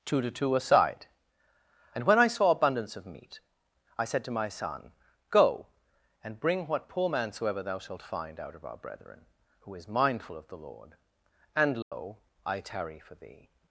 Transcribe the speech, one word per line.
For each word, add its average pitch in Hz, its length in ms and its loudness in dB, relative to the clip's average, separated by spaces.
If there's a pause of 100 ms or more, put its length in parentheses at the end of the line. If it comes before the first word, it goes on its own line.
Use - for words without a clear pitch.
Two 139 160 2
to 120 100 -2
two 131 240 0
a 131 40 4
side 110 460 4 (880)
And 120 120 -4
when 202 120 8
I 233 100 8
saw 214 240 4
abundance 131 440 2
of 92 100 -12
meat, - 340 -16 (580)
I 117 80 0
said 123 200 -2
to 131 60 -6
my 110 180 -2
son, 73 440 -8 (360)
Go 143 380 6 (560)
and 110 160 -12
bring 175 260 0
what 147 240 -2
poor 180 200 0
man 120 220 -2
soever 101 300 -2
thou 95 160 -4
shalt 95 240 -10
find 80 380 -6
out 78 160 -10
of 78 100 -16
our 60 120 -10
brethren, 50 440 -14 (380)
who 98 160 -14
is 87 120 -14
mindful 113 480 0
of 78 120 -14
the 92 100 -14
Lord; 67 380 -16 (600)
and, 147 220 2
lo, 98 400 -10 (280)
I 95 160 -2
tarry 82 380 -8
for - 160 -20
thee. - 360 -20 (180)